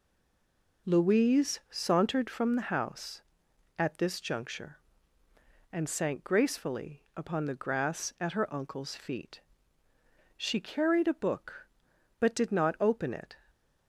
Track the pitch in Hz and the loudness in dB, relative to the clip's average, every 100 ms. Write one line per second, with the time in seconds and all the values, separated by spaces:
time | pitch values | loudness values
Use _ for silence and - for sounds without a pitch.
0 | _ _ _ _ _ _ _ _ - 170 | _ _ _ _ _ _ _ _ 2 4
1 | 175 220 233 269 277 - _ - - 175 | 6 6 6 4 2 -4 _ -8 2 4
2 | 214 262 240 - 233 240 - 160 117 - | 4 0 -4 -2 -2 -2 -2 -4 -4 -8
3 | - - _ _ _ _ _ - 165 - | -16 -16 _ _ _ _ _ -2 -2 0
4 | 175 - - 120 123 - - - _ _ | -4 -4 -6 -6 -6 -12 -14 -18 _ _
5 | _ _ _ _ _ _ _ 180 151 - | _ _ _ _ _ _ _ -6 -4 -2
6 | 160 143 - 190 277 - 156 120 - 147 | -2 -4 2 4 4 0 -6 -6 -8 -16
7 | _ - 156 165 147 131 - 135 143 165 | _ -14 -4 -2 -2 -4 -2 0 -2 -4
8 | - _ 175 185 214 139 131 135 139 - | -10 _ -4 -2 -4 -4 -8 -8 -10 -12
9 | - 120 - - _ _ _ _ _ _ | -8 -8 -8 -20 _ _ _ _ _ _
10 | _ _ _ _ - 220 - - 320 339 | _ _ _ _ -4 -4 -4 0 4 4
11 | 330 311 190 117 - - - _ _ _ | 2 2 0 -2 -6 -18 -20 _ _ _
12 | _ _ 233 233 226 196 156 - 208 226 | _ _ 0 2 2 4 2 4 2 2
13 | 139 - - - _ _ _ _ | -4 -6 -10 -20 _ _ _ _